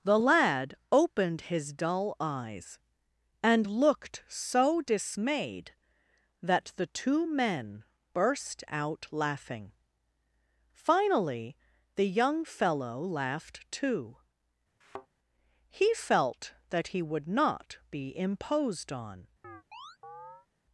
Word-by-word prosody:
The 205 +2 +6
lad 220 - +5
opened 190 - +3
his 145 -4 -3
dull 180 +6 -2
eyes, 120 - -6 0.7
and 225 -2 +6
looked 255 +7 +2
so 285 +7 +2
dismayed, 220 - -2 0.7
that 180 0 +1
the 180 -2 -2
two 300 +6 0
men 185 - -2 0.3
burst 220 +11 0
out 150 +1 -5
laughing. 140 -8 -4 1.0
Finally 195 - +2 0.4
the 195 0 +3
young 260 - +2
fellow 135 - -1
laughed 155 -4 -5
too. 220 - -3 1.5
He 420 +5 +3
felt 450 - +1 0.2
that 170 -2 -1
he 185 -3 -3
would 155 -1 -5
not 285 +11 0
be 135 -1 -8
imposed 200 - -2
on. 105 -9 -11
180 Hz, 95 wpm, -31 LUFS, -, 1.5 s, The